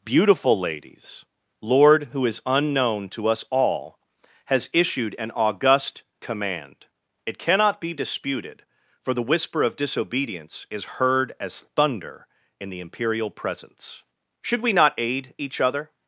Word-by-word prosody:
"Beautiful 195 Hz, -, +4 dB
ladies, 80 Hz, -5 st, -8 dB, 0.4 s
Lord, 145 Hz, +5 st, +6 dB
who 135 Hz, -2 st, -1 dB
is 115 Hz, -2 st, -2 dB
unknown 130 Hz, -7 st, +1 dB
to 110 Hz, +2 st, -4 dB
us 110 Hz, 0 st, 0 dB
all, 130 Hz, 0 st, 0 dB, 0.5 s
has 130 Hz, -2 st, 0 dB
issued 150 Hz, -10 st, +2 dB
an 110 Hz, -1 st, -5 dB
august 130 Hz, +6 st, +2 dB, 0.2 s
command. 95 Hz, -, -6 dB, 0.4 s
It -, -, -6 dB
cannot 200 Hz, +4 st, +3 dB
be 165 Hz, 0 st, -4 dB
disputed, 140 Hz, -2 st, -5 dB, 0.4 s
for 130 Hz, -, -2 dB
the 125 Hz, -, -2 dB
whisper 155 Hz, +5 st, 0 dB
of -, -, +1 dB
disobedience 120 Hz, -, -4 dB
is 105 Hz, -2 st, -6 dB
heard 130 Hz, 0 st, +1 dB
as -, -, -8 dB
thunder 140 Hz, -, -1 dB, 0.3 s
in 100 Hz, -, -8 dB
the 90 Hz, -1 st, -9 dB
Imperial 110 Hz, +5 st, -3 dB
Presence. -, -, -9 dB, 0.4 s
Should 240 Hz, -1 st, -1 dB
we 240 Hz, -1 st, +3 dB
not 155 Hz, -7 st, +6 dB
aid 130 Hz, +3 st, -3 dB
each 140 Hz, -3 st, -6 dB
other? 145 Hz, +4 st, 0 dB
130 Hz, 140 wpm, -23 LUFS, 110-145 Hz, 0.5 s, Lord